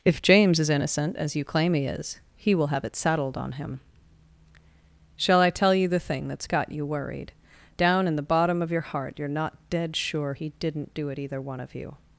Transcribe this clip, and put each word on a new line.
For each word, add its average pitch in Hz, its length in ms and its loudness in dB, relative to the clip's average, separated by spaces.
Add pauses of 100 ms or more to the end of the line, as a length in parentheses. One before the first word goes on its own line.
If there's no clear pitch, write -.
If - 180 4
James 185 380 6
is 151 100 2
innocent, 147 480 0
as 151 180 -6
you 147 100 -2
claim 165 280 0
he 143 120 0
is, - 340 -8 (160)
he 202 200 2
will 156 120 2
have 139 160 -4
it - 120 -8
saddled 147 420 0
on 127 160 -6
him. 131 280 -10 (1300)
Shall 185 240 4
I 180 120 6
tell 190 240 4
you 190 120 2
the 175 120 0
thing 139 280 -6
that's 139 200 -10
got - 240 -2
you 147 140 -6
worried? 139 460 -8 (460)
Down 180 300 4
in 160 80 2
the 147 80 -2
bottom 170 380 2
of 165 100 -2
your 170 100 0
heart - 380 -8
you're 147 80 -4
not 151 260 -4 (160)
dead 165 260 -2
sure 143 380 -2
he 151 260 -8
didn't 151 360 -4
do 147 160 -6
it 139 80 -8
either 139 240 -6
one 135 180 -8
of 127 160 -12
you." 127 200 -10 (220)